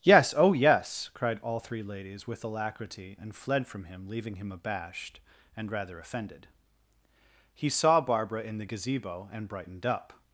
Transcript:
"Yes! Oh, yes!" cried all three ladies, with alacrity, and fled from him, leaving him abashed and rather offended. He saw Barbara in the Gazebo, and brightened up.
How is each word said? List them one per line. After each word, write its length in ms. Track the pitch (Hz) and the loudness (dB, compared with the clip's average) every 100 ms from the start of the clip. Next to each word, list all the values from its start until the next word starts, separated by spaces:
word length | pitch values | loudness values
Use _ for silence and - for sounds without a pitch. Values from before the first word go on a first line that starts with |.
"Yes! 300 | 170 196 135 | 12 10 10
Oh, 180 | 135 185 | 6 6
yes!" 560 | 156 143 107 - - - | 8 6 6 2 -12 -12
cried 260 | - 120 110 | -4 -2 -2
all 180 | 113 113 | -6 -6
three 240 | - 113 | -6 -10
ladies, 440 | 101 98 95 98 - | -8 -10 -10 -12 -10
with 160 | 113 | -8
alacrity, 720 | 113 107 107 - 107 - 92 - | -8 -4 -6 -6 -12 -12 -16 -14
and 160 | 110 | -14
fled 320 | - - 135 123 | -10 0 0 0
from 180 | 104 | -10
him, 220 | 85 92 95 | -12 -14 -8
leaving 280 | 113 113 | -8 -6
him 160 | 92 101 | -8 -8
abashed 680 | 95 107 98 85 - - - _ - _ | -6 -4 -4 -6 -12 -14 -18 _ -20 _
and 160 | - 107 | -10 -6
rather 280 | 107 92 85 | -6 -6 -12
offended. 480 | 82 123 101 71 - _ _ _ _ _ _ _ _ _ _ | -10 -8 -8 -14 -20 _ _ _ _ _ _ _ _ _ _
He 160 | _ 147 | _ -2
saw 320 | - 160 160 | 2 6 4
Barbara 400 | 127 113 107 110 | 4 0 0 -6
in 160 | 110 110 | -6 -8
the 80 | |
Gazebo, 640 | 101 110 117 135 98 87 98 | -8 -6 -4 -4 -4 -10 -10
and 160 | 110 104 | -10 -8
brightened 380 | 98 87 92 120 | -10 -10 -6 -2
up. 280 | 113 - - _ | -2 -6 -20 _